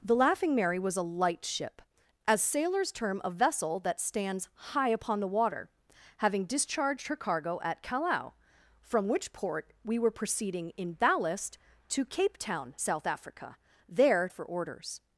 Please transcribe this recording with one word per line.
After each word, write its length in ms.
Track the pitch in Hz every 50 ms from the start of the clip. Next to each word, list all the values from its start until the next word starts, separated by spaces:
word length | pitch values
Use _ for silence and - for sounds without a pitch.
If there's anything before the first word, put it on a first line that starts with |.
| -
The 120 | 196 233
Laughing 400 | 240 254 294 381 - 392 320 285
Mary 240 | 240 190 175 175 185
was 180 | 190 190 170
a 60 | 185 175
light 420 | 170 170 175 180 175 175 - -
ship, 340 | - - - 143 - _ - - _ _ _ _ _ _ _ _
as 140 | - 220 -
sailors 500 | - - - 294 311 359 370 392 381 -
term 300 | - - 233 202 196 196 -
a 60 | 185
vessel 500 | 175 170 240 311 311 - 175 156 160 190
that 200 | 180 185 170 -
stands 480 | - - - 214 196 190 190 190 - - _
high 360 | - - - - 285 269 247
upon 300 | 226 226 - - 214 202
the 80 | 196
water, 420 | 185 190 214 233 214 160 - 90 - _ _ _ _ - - - - _
having 280 | - 226 208 190 196 190
discharged 600 | 170 254 285 - - - 320 277 277 285 254 -
her 100 | - 302
cargo 440 | - - 214 175 160 147 170 175 - -
at 200 | 165 160 _ -
Callao, 500 | - 247 269 320 359 302 135 120 123 _ _ _ _ _ _ _ _ _ _
from 260 | _ - - 220 196
which 240 | 196 269 392 - -
port 420 | - - - 185 156 156 - _ _ _ _
we 140 | 214 233 233
were 100 | 233 226
proceeding 640 | 214 - 220 - - - 226 196 180 180 165 151 -
in 180 | - 185 175 170
ballast 680 | - 233 269 370 339 196 160 175 208 - - - _ _ _ - _ _ _
to 140 | - 277 269
Cape 340 | - - - 381 392 - -
Town, 340 | - 220 185 151 131 120 143
South 280 | - - 202 170 156 -
Africa, 520 | 180 151 - - 143 _ - 139 123 127 _ _ _ _ _ _
there 400 | - 175 180 269 285 214 175 180 180
for 160 | - - 160
orders. 560 | - 170 175 170 156 127 - - - - - _ _ _